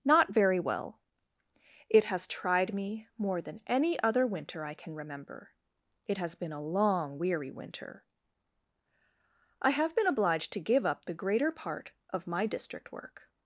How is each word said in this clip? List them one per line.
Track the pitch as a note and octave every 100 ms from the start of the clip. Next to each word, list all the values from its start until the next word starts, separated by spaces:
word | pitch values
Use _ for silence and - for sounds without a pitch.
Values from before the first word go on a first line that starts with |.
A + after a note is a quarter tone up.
Not | C4+ D#4+ -
very | A3 G3 F#3
well. | C3+ F#2+ - - _ _ _ _ _ _ _ - -
It | A3
has | G#3 F#3 -
tried | - F#3 F3+ F#3
me | G3 G3 A3 A3 -
more | G3 F3+
than | E3+ E3 -
any | B3+ E4 E4+
other | A3+ A#3
winter | B3+ F3+ D3+ E3
I | D3+
can | D3+ -
remember. | D#3 D3+ C#3+ C#3 - - _ _ _ _ _
It | - F#3+
has | F3
been | - E3
a | D3+
long | D3+ F#3 G#3+ F#3 D3 C#3+
weary | F3+ E3 C3+
winter. | - - - - - _ _ _ _ _ _ _ _ _ _ _ _ _ _ _ _
I | C4
have | C4+ D#4+
been | E4 G4
obliged | C4 F#3+ D#3+ -
to | G3
give | E3 C4
up | F#3+ C#3+
the | -
greater | E3 F#3+ G#3+ D4+
part | D#4+ F3 D#3+ - _ _
of | F3+ E3+
my | E3+
district | A3 - - - -
work. | - - - - _